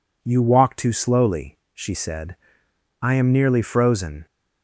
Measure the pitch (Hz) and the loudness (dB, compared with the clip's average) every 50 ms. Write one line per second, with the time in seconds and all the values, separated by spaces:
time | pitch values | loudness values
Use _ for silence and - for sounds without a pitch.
0 | _ _ _ _ _ 120 120 123 120 117 123 127 135 123 - - - 120 113 - | _ _ _ _ _ -2 0 0 2 4 6 4 4 4 0 -4 -4 -2 -2 -2
1 | - 120 123 123 123 107 90 78 69 71 _ _ _ _ _ - - - 92 - | -2 0 2 2 2 2 0 -4 -8 -12 _ _ _ _ _ -14 -10 -8 -8 -8
2 | - 87 80 78 80 87 - _ _ _ _ _ _ _ _ _ _ _ _ _ | -8 -8 -8 -10 -10 -12 -14 _ _ _ _ _ _ _ _ _ _ _ _ _
3 | - 123 131 131 127 127 127 135 139 135 127 120 107 - - 120 123 123 120 98 | -4 -2 0 2 2 2 2 2 2 2 2 0 -2 0 0 2 2 2 2 0
4 | 90 78 73 76 80 _ _ _ _ _ _ _ | -4 -10 -12 -14 -18 _ _ _ _ _ _ _